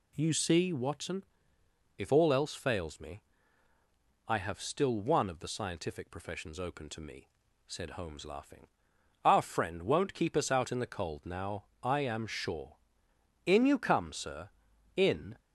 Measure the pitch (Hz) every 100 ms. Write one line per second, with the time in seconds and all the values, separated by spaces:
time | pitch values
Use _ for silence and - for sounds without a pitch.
0 | _ - 160 147 - 165 185 147 127 151
1 | - 190 - _ _ _ _ _ _ -
2 | 101 139 165 131 151 - 135 107 80 -
3 | 73 104 _ _ _ _ _ _ _ _
4 | _ _ - 110 98 98 - - 139 110
5 | 107 160 104 87 98 - 101 87 - -
6 | - 95 - 82 - 80 90 - 76 -
7 | 76 65 _ _ _ _ _ - 85 -
8 | 85 71 76 71 - - - _ _ _
9 | _ _ 151 185 - - 92 85 90 156
10 | 196 - 170 156 - 131 123 123 117 -
11 | 87 73 87 90 98 101 _ _ 123 143
12 | 135 110 110 - - 80 67 - _ _
13 | _ _ _ _ - 202 269 285 - 139
14 | 82 - - 71 98 _ _ _ _ -
15 | 185 87 85 110 _